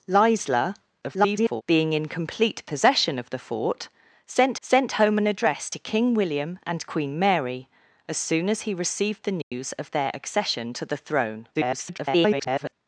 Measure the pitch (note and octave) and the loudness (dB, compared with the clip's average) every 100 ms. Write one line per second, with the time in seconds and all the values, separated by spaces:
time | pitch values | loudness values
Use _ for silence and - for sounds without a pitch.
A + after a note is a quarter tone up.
0 | - G3 A3+ A3 - A#2+ D#3+ G3+ _ _ | 4 4 6 4 2 0 0 -4 _ _
1 | D3 F#3+ G3+ G#3 A3+ A2+ - D#3+ D#3+ D#3 | -8 2 2 4 0 0 2 4 4 0
2 | D#3 E3+ D#3+ - A3+ - - C#3+ B3 C#4 | -2 -6 -6 0 0 0 -8 2 4 4
3 | - C3 - B2+ - A2 B2+ - - _ | 0 -2 -6 -10 -6 -4 -2 -4 -10 _
4 | _ _ _ - C4 - - B3+ C4+ - | _ _ _ 2 2 0 2 2 2 2
5 | G#3+ G#3 G#3 G3+ - C#3+ - - - A3 | 4 4 0 2 0 0 -8 -12 -4 0
6 | B3 A3+ F#3 C#3+ D3+ F3+ - E3+ - E3 | 2 2 0 -2 -4 -6 -6 -6 -4 -4
7 | C#3+ D3+ G3 F3 B2 B2+ B2+ _ _ _ | -2 0 2 2 0 -6 -12 _ _ _
8 | - D#3+ - E3 F#3 A3 A3 F3+ F3 - | -8 -6 -2 0 0 -2 -2 -4 -4 -2
9 | G#3 G#3+ - F#3 - B2 C3+ - D3 D3+ | -2 -2 -4 -4 -6 -8 -8 -10 -4 -2
10 | C3+ - - G#3 G3+ - A#2 B2 D#3+ D3 | -2 -6 -4 -2 -2 -4 -6 -8 -6 -6
11 | - D3+ A2+ A2 A2+ - B2 C3+ - F3 | -2 0 0 -4 -6 -4 -2 -4 -8 -8
12 | D3 F3 E3+ C#3 C3 C4 D3 _ | 0 2 4 2 -2 -4 -4 _